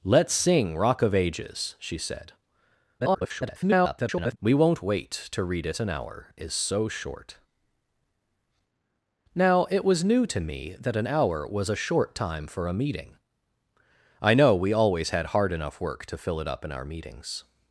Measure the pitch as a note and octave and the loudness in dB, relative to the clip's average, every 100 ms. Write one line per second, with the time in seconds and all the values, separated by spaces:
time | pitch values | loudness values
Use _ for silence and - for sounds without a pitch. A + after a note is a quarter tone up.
0 | F#2+ C3+ E3+ - F3 F3 F#2+ D#2+ A2 B2+ | 6 4 4 0 4 4 2 2 2 4
1 | A2+ F#2+ F2+ - - - - - - - | 4 4 2 -2 -10 -10 -10 -10 -10 -8
2 | - - - _ _ _ _ _ _ _ | -8 -10 -12 _ _ _ _ _ _ _
3 | E3+ F#3+ - - B2 - F#3 F#3 F3+ - | 0 0 -2 -6 -8 -2 2 4 2 0
4 | A#2+ - - - G#2+ C#3+ D#3+ E3 F2+ G2+ | -2 0 -2 0 2 4 4 2 0 -2
5 | - - - - F2+ F2+ D#2 - G#2+ D2 | -4 -12 -8 -4 -2 -2 -4 -4 -4 -4
6 | A1+ - - - - - - G2+ G#2+ - | -8 -14 -18 -14 -8 -6 -2 0 -2 -4
7 | - - - - _ _ _ _ _ _ | -10 -10 -14 -20 _ _ _ _ _ _
8 | _ _ _ _ _ _ _ _ _ _ | _ _ _ _ _ _ _ _ _ _
9 | _ _ _ E3 F#3 F3+ - F#3+ F#3+ F3 | _ _ _ 0 4 4 2 0 2 2
10 | F#3 B3 A#3+ - D#2 C2+ C#2+ - - G#2+ | 4 2 2 -2 -4 -6 -10 -6 -2 -2
11 | A2 D3+ A#2 D#2 - G2+ G2 G#2 - E3+ | 0 0 2 0 -4 -4 -2 -4 0 0
12 | - - G2 D#2 D2+ - F2 F#2 C#3+ G#2 | 0 -4 -6 -6 -8 -6 -4 -2 -2 -6
13 | - - _ _ _ _ _ _ _ _ | -12 -20 _ _ _ _ _ _ _ _
14 | _ _ G#2 A#2+ C#3+ F#2 F#2+ G#2+ A2 E2+ | _ _ 4 6 6 6 2 2 2 2
15 | E2 F2+ D#2+ G#2 G2 E2 D2 - E2+ B1+ | 0 -2 0 0 0 -2 -6 -6 -8 -8
16 | - E2 - D#2+ D2 C2+ D2+ C2+ C#2+ D#2+ | -10 -8 -6 -4 -4 -6 -8 -10 -8 -10
17 | C#2 A#1+ - - _ _ _ | -12 -16 -12 -14 _ _ _